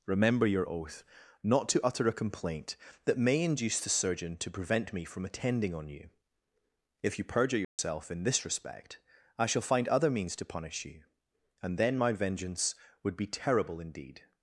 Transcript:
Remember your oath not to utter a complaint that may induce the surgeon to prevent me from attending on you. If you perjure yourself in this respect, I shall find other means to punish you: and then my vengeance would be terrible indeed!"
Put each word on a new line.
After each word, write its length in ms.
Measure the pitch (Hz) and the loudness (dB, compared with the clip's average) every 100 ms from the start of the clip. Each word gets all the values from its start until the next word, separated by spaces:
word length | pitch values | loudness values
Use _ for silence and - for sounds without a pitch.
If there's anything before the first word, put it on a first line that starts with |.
Remember 420 | - 98 107 120 113 | 2 4 6 6 4
your 220 | 95 87 | 4 0
oath 360 | 82 80 - _ - - _ | -4 -6 -12 _ -20 -20 _
not 260 | 104 131 - | 4 4 4
to 100 | 151 | 2
utter 240 | 127 - 113 | 2 2 0
a 60 | |
complaint 640 | - 110 - 87 78 - - - - - | 2 -4 -4 -4 -4 -8 -14 -18 -2 0
that 120 | 123 | 4
may 240 | 120 147 | 4 4
induce 380 | 170 143 113 - | 2 0 0 -2
the 100 | - | -2
surgeon 460 | - 95 87 85 85 | 0 0 -2 -6 -6
to 120 | - | -8
prevent 420 | 98 87 110 104 | -6 0 0 0
me 120 | 92 | -6
from 200 | 80 95 | -6 -8
attending 500 | 92 - 127 120 101 | -8 -4 -2 0 -2
on 140 | 82 76 | -4 -8
you. 220 | 73 80 _ _ _ _ _ _ _ _ _ | -14 -16 _ _ _ _ _ _ _ _ _
If 160 | 101 - | -4 -2
you 60 | |
perjure 360 | 98 117 131 117 | 0 2 4 2
yourself 500 | 92 - 85 78 - | -2 -4 -4 -4 -6
in 140 | 87 | -2
this 200 | 101 - | 0 0
respect, 540 | - - - 50 - - _ - _ - | -2 -6 -8 -14 -16 -20 _ -20 _ -2
I 80 | 113 | 0
shall 160 | 123 | 0
find 260 | - 127 120 | 2 2 4
other 220 | 131 156 | 2 4
means 260 | 120 87 - | 2 -2 -6
to 80 | |
punish 400 | - 87 80 - 76 | -8 -8 -8 -10 -10
you: 180 | 78 _ _ _ _ _ _ | -14 _ _ _ _ _ _
and 140 | 92 90 | -4 2
then 240 | 113 131 | 2 4
my 140 | 120 | 2
vengeance 640 | 101 98 92 92 87 - - - _ | 2 0 -2 -4 -4 -4 -4 -20 _
would 140 | 101 87 | -4 -2
be 100 | 101 | -6
terrible 540 | - - 117 92 82 | -2 2 2 2 -6
indeed!" 420 | 82 76 67 - - _ | -8 -10 -14 -16 -20 _